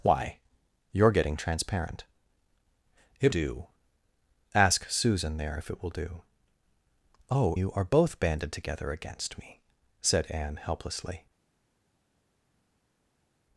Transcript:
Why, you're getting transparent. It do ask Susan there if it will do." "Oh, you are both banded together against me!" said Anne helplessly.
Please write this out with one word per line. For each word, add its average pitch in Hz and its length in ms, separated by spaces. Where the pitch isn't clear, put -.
Why, 73 360
you're 104 180
getting 78 260
transparent. - 680
It 135 140
do 73 380
ask 98 360
Susan 85 480
there 76 180
if - 140
it - 120
will 87 100
do." 82 320
"Oh, 127 260
you 92 200
are 98 100
both 156 340
banded 76 320
together 73 400
against - 480
me!" - 220
said 80 260
Anne 76 300
helplessly. - 680